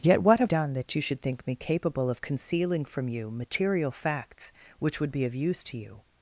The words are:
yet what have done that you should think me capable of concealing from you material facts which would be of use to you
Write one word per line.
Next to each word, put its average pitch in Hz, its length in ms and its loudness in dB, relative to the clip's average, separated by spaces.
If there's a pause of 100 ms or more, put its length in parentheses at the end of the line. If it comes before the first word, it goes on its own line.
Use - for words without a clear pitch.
yet 175 200 6
what 220 160 8
have 247 120 2
done 151 300 2
that 131 200 -4
you 151 60 2
should 135 200 -4
think 127 240 -4
me 127 120 -4
capable 156 520 0
of 120 120 -2
concealing 170 640 0
from 127 240 -4
you 113 240 -6
material 156 580 0
facts - 640 -6 (260)
which 151 220 -2
would 147 100 0
be 135 140 -2
of 120 100 -2
use 156 300 -2
to - 120 -6
you 101 260 -14 (180)